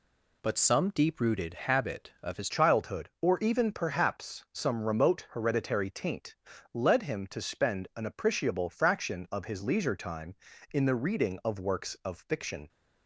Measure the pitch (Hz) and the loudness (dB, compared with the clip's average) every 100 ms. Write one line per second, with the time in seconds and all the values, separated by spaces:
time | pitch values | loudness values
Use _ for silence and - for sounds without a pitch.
0 | _ _ _ _ 110 - - 123 190 - | _ _ _ _ -2 2 4 4 4 4
1 | 156 - 113 98 85 87 - 131 117 123 | 2 4 2 2 -2 -4 0 0 0 -8
2 | - _ 90 95 101 - 160 120 - 90 | -12 _ -8 -6 -6 2 4 4 2 -8
3 | - _ 170 185 214 233 226 - 165 165 | -8 _ 0 2 2 2 0 -2 -4 2
4 | 117 - - - - - 143 117 110 107 | 0 0 -14 -14 -14 -4 -2 0 0 4
5 | 147 180 - 120 113 113 - 107 98 - | 4 4 -4 -2 0 0 0 -2 -2 -4
6 | 180 95 - - - - _ 117 135 247 | -6 -6 -10 -20 -20 -20 _ 0 2 2
7 | 175 101 98 - - - 131 95 92 - | 0 -6 -6 -8 -8 0 0 0 -6 -6
8 | 110 - 214 - 135 90 87 - 165 196 | -8 0 -2 2 -2 0 -4 2 2 2
9 | - 92 90 101 92 98 101 202 160 98 | -4 -6 -6 -6 -6 -6 -2 0 0 -4
10 | 95 80 80 - - - - 143 135 127 | -6 -8 -10 -14 -20 -20 -4 0 2 2
11 | 147 214 107 92 117 101 92 92 - - | -2 0 0 0 -4 -2 -2 -2 -4 -8
12 | 95 87 _ 160 - 82 76 _ _ _ | -10 -10 _ -6 -4 -10 -12 _ _ _